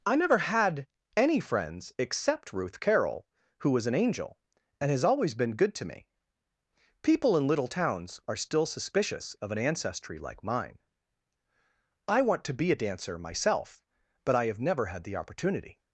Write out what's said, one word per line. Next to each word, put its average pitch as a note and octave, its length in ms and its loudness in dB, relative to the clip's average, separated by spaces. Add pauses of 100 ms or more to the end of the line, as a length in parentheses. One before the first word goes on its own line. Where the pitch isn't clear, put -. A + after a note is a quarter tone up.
"I A3+ 120 2
never D#4 240 6
had E3+ 480 0 (280)
any C#4 240 4
friends F2+ 600 -4
except - 540 -2
Ruth F#2 260 -6
Carroll, C3 480 0 (320)
who D3+ 100 0
was A#2+ 160 2
an A#2 80 0
angel E3+ 460 -2 (400)
and C#3+ 100 0
has C3+ 140 2
always G3+ 320 2
been A#2 200 0
good G3 200 2
to - 100 -10
me. - 220 -14 (960)
People D4 340 4
in C#3 100 4
little C#3+ 200 2
towns A2 600 -2
are A2 80 -2
still D#3 300 2
suspicious - 680 -4
of G#2 160 -8
an G#2+ 80 -2
ancestry A#2+ 580 -4
like C#2+ 260 -12
mine. G#2+ 360 -4 (1300)
I A#3 160 4
want G3+ 220 2
to C#3 80 -4
be E3+ 180 0
a D#3+ 40 4
dancer F#2+ 440 -4
myself, - 640 -2 (420)
but B2+ 120 4
I A#2+ 100 2
have G#2+ 140 -2
never C#3 260 0
had E2+ 180 -10
the G2 120 -6
opportunity. G2 640 -6 (140)